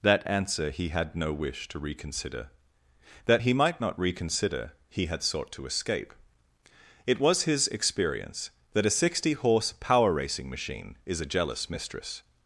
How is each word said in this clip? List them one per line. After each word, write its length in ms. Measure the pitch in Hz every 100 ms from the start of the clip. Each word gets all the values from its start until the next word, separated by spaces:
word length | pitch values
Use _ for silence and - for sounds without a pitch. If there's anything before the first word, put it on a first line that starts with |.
That 220 | 101 101
answer 460 | - 98 95 - 76
he 180 | 69 87
had 260 | 82 80
no 160 | 85 78
wish 360 | 76 73 - -
to 100 | 76
reconsider. 680 | 76 76 76 - 76 60 57 _ _ _ _ _ - -
That 180 | - 117
he 120 | 120
might 280 | 127 156 170
not 180 | 110 -
reconsider 760 | 90 90 82 - 98 69 57 _ _
he 180 | - 85
had 160 | 80
sought 280 | - 78 -
to 140 | - 65
escape. 460 | - - 95 - - _ _ _ _ _ _ - _ -
It 120 | 123
was 240 | 147 180
his 240 | - 143 -
experience 800 | 110 - - 85 58 50 - - _ _
that 140 | 104 104
a 40 |
sixty 420 | - 170 170 160
horse 400 | 147 123 113 - -
power 320 | - 123 107
racing 380 | 78 69 - 65
machine 460 | 64 - 65 - -
is 160 | - 82
a 40 |
jealous 460 | 76 90 78 - -
mistress. 520 | 82 - - - - _ _